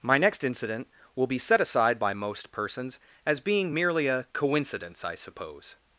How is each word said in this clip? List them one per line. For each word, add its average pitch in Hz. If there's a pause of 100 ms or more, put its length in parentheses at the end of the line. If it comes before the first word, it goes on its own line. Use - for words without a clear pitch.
My 127
next 185
incident 120 (280)
will 127
be 127
set 226
aside 120
by 101
most 104
persons 123 (260)
as 151
being 190
merely 165
a 127
"coincidence," 131
I 85
suppose. - (220)